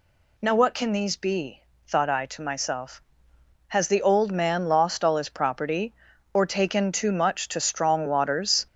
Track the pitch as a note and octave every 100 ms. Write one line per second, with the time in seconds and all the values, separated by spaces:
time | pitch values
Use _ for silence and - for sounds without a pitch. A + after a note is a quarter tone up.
0 | _ _ _ _ G#3+ A3+ B3 - A#3 G3+
1 | G3+ - F#3+ F#3+ C3+ - _ _ - D#3
2 | D3 C3+ C3 - D3+ C#3 - B2+ B2+ -
3 | _ _ _ _ _ _ _ G3+ F#3 G3+
4 | G3 G3+ G#3+ F#3 E3+ F3 E3+ D#3 E3+ -
5 | E3 D#3 C#3+ - C#3 B2+ D3+ E3 A3+ _
6 | _ _ _ G3+ F#3+ G3 F#3+ G3+ G3 -
7 | G#3+ F#3 F3 - - E3+ - - D#3+ D#3+
8 | D3+ C#3+ C#3+ C#3+ G#3 - -